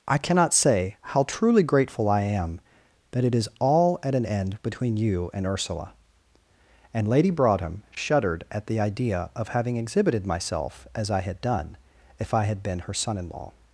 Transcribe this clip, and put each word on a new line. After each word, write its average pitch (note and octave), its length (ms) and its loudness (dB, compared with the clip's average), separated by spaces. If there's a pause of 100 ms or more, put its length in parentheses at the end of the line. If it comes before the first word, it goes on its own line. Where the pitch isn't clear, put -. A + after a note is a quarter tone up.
"I C#3 100 2
cannot F3 360 2
say G2+ 480 2
how C#3 220 0
truly A3+ 380 4
grateful C3+ 460 2
I G2+ 140 4
am F#2+ 380 -2 (520)
that B2 120 0
it B2 100 2
is A2+ 140 0 (120)
all E3 420 2
at C3+ 140 -2
an A#2+ 100 0
end G2 360 -2
between A#2 340 -2
you G2 380 0
and F#2+ 120 -4
Ursula;" F#2+ 480 -4 (1000)
and G#2+ 140 0
Lady D3+ 220 4
Broadhem G2+ 600 2
shuddered G2+ 600 0
at G#2+ 160 -8
the A2 140 -2
idea G#2 560 -2
of A2+ 140 -6
having B2 260 -2
exhibited A#2 500 0
myself E2+ 680 -4
as G#2+ 140 -4
I G2 100 2
had F#2+ 220 -8
done, E2+ 340 -4 (420)
if - 160 -4
I A2 100 2
had G2+ 200 -2
been F#2 160 -4
her G2+ 140 -10
son G#2+ 240 -4
in F2 100 -8
law. - 240 -14 (220)